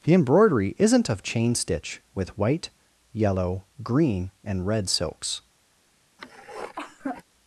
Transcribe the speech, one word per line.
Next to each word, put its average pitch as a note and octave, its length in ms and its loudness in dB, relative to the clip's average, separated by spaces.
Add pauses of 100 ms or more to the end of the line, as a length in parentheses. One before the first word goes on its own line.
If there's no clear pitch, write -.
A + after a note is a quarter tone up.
The D3 100 4
embroidery D3+ 640 4
isn't A3+ 300 4
of A2 120 -4
chain A#2 320 -2
stitch - 480 -4 (140)
with F#2+ 240 -6
white, A#2+ 320 0 (420)
yellow, F#2+ 540 0 (160)
green, A2+ 500 0 (120)
and F#2 220 -4
red G#2 240 -2
silks. - 540 -6 (2000)